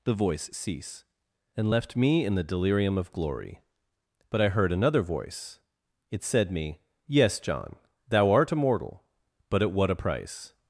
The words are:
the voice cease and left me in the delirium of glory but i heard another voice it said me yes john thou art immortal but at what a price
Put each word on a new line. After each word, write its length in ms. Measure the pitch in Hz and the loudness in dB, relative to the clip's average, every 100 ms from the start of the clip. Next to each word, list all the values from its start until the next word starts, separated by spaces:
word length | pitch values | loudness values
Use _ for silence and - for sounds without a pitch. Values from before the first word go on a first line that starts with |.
the 100 | - | -2
voice 360 | 104 98 76 - | 0 0 0 -8
cease 520 | - - 71 - - _ _ _ _ _ - | -10 -8 -8 -10 -18 _ _ _ _ _ -4
and 120 | 107 | 0
left 280 | 113 - 123 | 0 0 0
me 280 | 131 165 | 2 2
in 120 | 104 98 | 2 -2
the 80 | |
delirium 540 | 80 90 95 101 101 95 | 0 0 2 2 2 0
of 120 | 90 | -2
glory 520 | 90 78 62 50 - _ _ _ _ _ _ _ | -4 -4 -4 -10 -16 _ _ _ _ _ _ _
but 100 | 110 | 0
i 80 | 104 | 2
heard 220 | 104 92 | 4 2
another 300 | 87 127 151 | 2 2 2
voice 580 | 85 78 50 - - - _ _ _ _ _ | 0 -6 -6 -14 -16 -20 _ _ _ _ _
it 120 | 104 | -10
said 300 | - 120 92 | -2 0 0
me 300 | 87 76 76 _ _ - | -2 -6 -10 _ _ -2
yes 340 | 143 113 - | 2 2 2
john 360 | - 69 50 - _ _ _ | -6 -6 -8 -18 _ _ _
thou 220 | 107 101 | 4 6
art 220 | 107 156 | 4 2
immortal 500 | 156 135 107 - - _ _ _ _ _ | 0 0 0 -4 -14 _ _ _ _ _
but 120 | 101 | 0
at 100 | 101 | 2
what 180 | 95 95 | 2 0
a 60 | |
price 600 | 92 98 64 50 - - _ | 0 -2 -4 -8 -16 -18 _